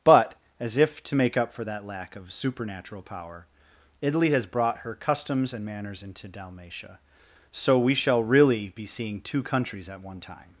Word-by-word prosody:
But, -, -, +8 dB, 0.2 s
as 120 Hz, 0 st, -5 dB
if 155 Hz, +1 st, +3 dB
to -, -, -5 dB
make 130 Hz, -2 st, +2 dB
up 120 Hz, -1 st, 0 dB
for 115 Hz, -, -8 dB
that 105 Hz, -2 st, -8 dB
lack 95 Hz, -3 st, -11 dB
of 95 Hz, -3 st, -15 dB
supernatural 105 Hz, -4 st, -5 dB
power, 85 Hz, -3 st, -14 dB, 0.5 s
Italy 155 Hz, +3 st, +2 dB
has 130 Hz, -6 st, +2 dB
brought 115 Hz, +4 st, -1 dB
her 115 Hz, -1 st, -10 dB
customs 140 Hz, -3 st, -1 dB
and 110 Hz, -3 st, -8 dB
manners 105 Hz, -2 st, -9 dB
into 100 Hz, +1 st, -13 dB
Dalmatia, 90 Hz, -2 st, -15 dB, 0.5 s
so 135 Hz, -1 st, +4 dB
we 125 Hz, +2 st, +4 dB
shall 130 Hz, -3 st, +3 dB
really 120 Hz, -5 st, +5 dB
be 110 Hz, -2 st, -11 dB
seeing 105 Hz, -2 st, -6 dB
two 140 Hz, +6 st, -3 dB
countries 120 Hz, -9 st, -4 dB
at 95 Hz, -1 st, -14 dB
one 95 Hz, -1 st, -14 dB
time." -, -, -16 dB
110 Hz, 180 wpm, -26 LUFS, 95-130 Hz, 0.5 s, But